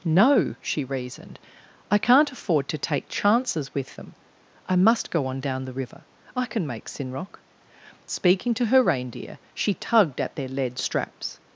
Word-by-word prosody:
"No," 195 - +4
she 150 - -2
reasoned, 130 -2 -7 0.5
"I 205 - +6
can't 265 +8 +5
afford 165 - -1
to 155 - -2
take 145 0 -2
chances 205 - +1
with 135 -2 -4
them. - - -13 0.5
I 185 - 0
must 220 +6 +4
go 150 -6 0
on 130 +1 -4
down 130 -1 -3
the 130 - -7
river. 130 -2 -7 0.3
I 250 0 0
can 220 -6 -3
make 120 -6 -7
Sinrock." 140 +7 -7 0.6
Speaking 185 +6 +2
to 240 +1 0
her 260 +3 +6
reindeer, 125 - -2
she 205 - 0
tugged 200 - +2
at - - -4
their 135 -3 -4
lead 130 -1 -3
straps. - - -3
160 Hz, 165 wpm, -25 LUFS, 130-220 Hz, 0.6 s, I